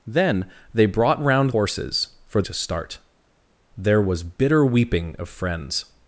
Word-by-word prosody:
Then 110 Hz, -, 0 dB, 0.2 s
they 110 Hz, -1 st, +5 dB
brought 115 Hz, +8 st, +2 dB
round 135 Hz, -1 st, +3 dB
horses, 105 Hz, -5 st, -1 dB
for -, -, 0 dB
to -, -, -9 dB
start. -, -, -5 dB, 0.8 s
There 105 Hz, +2 st, +3 dB
was 90 Hz, -3 st, -2 dB
bitter 135 Hz, -, +3 dB
weeping 120 Hz, -, +1 dB
of 85 Hz, -, -9 dB
friends. 85 Hz, -8 st, -5 dB
105 Hz, 140 wpm, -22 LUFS, 90-130 Hz, 0.8 s, they